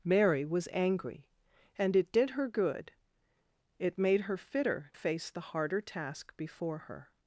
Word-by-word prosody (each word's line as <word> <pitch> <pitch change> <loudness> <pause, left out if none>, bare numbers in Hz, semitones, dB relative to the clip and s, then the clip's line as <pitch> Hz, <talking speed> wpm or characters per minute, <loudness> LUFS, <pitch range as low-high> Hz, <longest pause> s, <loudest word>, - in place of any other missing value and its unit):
Mary 180 -5 +5
was 175 +4 -1
angry, 185 -6 -1 0.5
and 195 -1 +2
it 185 -1 +5
did 245 +4 +5
her 275 0 -1
good; 240 - -1 0.9
it 180 +1 -2
made 190 +1 +5
her 195 -2 -3
fitter 210 - -2
face 165 +1 -3
the 175 - -10
harder 160 +5 0
task 155 -9 -9
before 160 0 -6
her. - - -15
185 Hz, 150 wpm, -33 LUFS, 160-195 Hz, 0.9 s, Mary